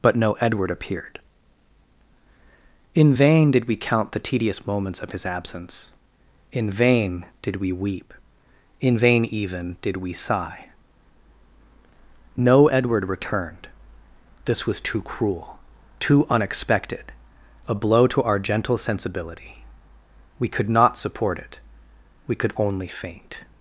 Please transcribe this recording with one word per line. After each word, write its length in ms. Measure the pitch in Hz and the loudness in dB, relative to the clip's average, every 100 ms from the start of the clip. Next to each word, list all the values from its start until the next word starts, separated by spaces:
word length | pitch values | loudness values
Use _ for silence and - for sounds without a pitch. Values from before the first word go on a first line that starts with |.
But 140 | 117 | 4
no 180 | 117 110 104 | 4 0 0
Edward 300 | 117 107 92 | -2 0 -4
appeared. 480 | 87 - 90 - - _ _ _ _ _ _ _ _ _ _ _ _ _ _ _ _ _ | -6 -8 -8 -10 -20 _ _ _ _ _ _ _ _ _ _ _ _ _ _ _ _ _
In 200 | - 151 | 4 6
vain 400 | 127 143 160 151 | 6 6 6 6
did 160 | 127 120 | 4 0
we 80 | |
count 380 | 107 - 113 104 | -4 0 -2 0
the 60 | 123 | -6
tedious 460 | - 123 110 92 | -4 -2 -2 -4
moments 360 | - 101 98 90 | -4 -4 -4 -6
of 100 | 87 | -8
his 140 | 98 | -6
absence, 680 | - 90 - 87 90 - - _ _ _ _ _ _ | -6 -4 -4 -6 -6 -6 -6 _ _ _ _ _ _
in 200 | 131 107 | -4 -4
vain 540 | 98 120 120 101 90 90 _ | 2 4 4 0 -6 -10 _
did 140 | - 95 | -8 -4
we 140 | 95 | -4
weep, 420 | 92 101 92 - - _ _ _ _ _ _ | -2 -4 -6 -12 -20 _ _ _ _ _ _
in 160 | 131 117 | 0 4
vain 280 | 120 120 | 4 4
even 520 | 113 107 98 90 90 87 | 0 -4 -6 -6 -8 -6
did 140 | 107 92 | -6 -4
we 160 | 92 | -6
sigh, 520 | 87 - 104 82 - - _ _ _ _ _ _ _ _ _ _ _ _ _ - - - | -6 -4 -4 -4 -12 -20 _ _ _ _ _ _ _ _ _ _ _ _ _ -20 -20 -12
no 320 | - 123 131 151 | 0 6 8 8
Edward 400 | 131 123 113 92 | 4 2 0 -2
returned,. 580 | 92 - 101 85 87 - - - - - - _ - | -6 -4 -4 -4 -12 -20 -20 -20 -20 -20 -20 _ -10
This 200 | - 113 | -4 -2
was 140 | - 101 | -2 -2
too 220 | - 110 | -2 -4
cruel, 580 | - - 107 85 - - - - - - | -6 -4 -2 -2 -10 -20 -20 -20 -20 -10
too 260 | - 143 - | 2 4 4
unexpected 840 | 113 98 - - 104 - - - - - _ - - - | 0 0 -4 0 0 -2 -12 -12 -20 -20 _ -20 -18 -6
a 80 | |
Blow 320 | 101 107 113 123 | -4 2 4 4
to 160 | 135 | 2
our 160 | 117 101 | 0 -2
Gentle 380 | 98 107 107 120 | 0 -4 -2 -2
Sensibility, 880 | - 101 - 90 82 85 - - - - _ - _ - _ _ | -2 -4 -6 -8 -10 -14 -20 -20 -20 -20 _ -20 _ -20 _ _
we 80 | 117 | -6
could 220 | - 107 | -2 0
not 280 | 113 120 - | 4 4 2
support 420 | 101 - 107 87 | -4 -2 -4 -4
it, 200 | - - - - - - _ _ | -10 -20 -20 -20 -20 -20 _ _
we 120 | - 117 | -8 -4
could 160 | 110 | -4
only 320 | - 104 98 90 | -2 -2 -2 -8
faint. 600 | - 87 78 - - - _ | -10 -12 -14 -18 -18 -18 _